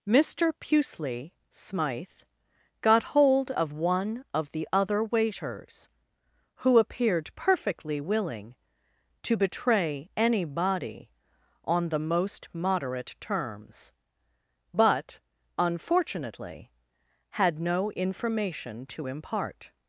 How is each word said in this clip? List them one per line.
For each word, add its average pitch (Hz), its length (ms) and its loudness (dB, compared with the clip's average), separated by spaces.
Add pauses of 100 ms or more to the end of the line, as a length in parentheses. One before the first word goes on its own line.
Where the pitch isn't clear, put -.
Mister 302 460 4
Pusely 151 800 -2 (180)
Smythe 151 720 -4 (580)
got 220 220 6
hold 269 480 4
of 156 200 0
one 185 640 -2
of 151 180 -2
the 156 220 -4
other 202 300 2
waiters 214 840 -4 (680)
who 247 240 6
appeared 208 560 0
perfectly 151 680 0
willing 143 540 -2 (680)
to 233 160 0
betray 180 800 0
anybody 170 920 -2 (520)
on 170 260 0
the 151 100 0
most 170 520 -2
moderate 160 680 -2
terms, 113 720 -8 (840)
but, 170 460 2 (400)
unfortunately, 165 1120 -2 (600)
had 175 280 2
no 180 320 0
information 180 960 -4
to 143 200 -6
impart. 143 680 -6 (160)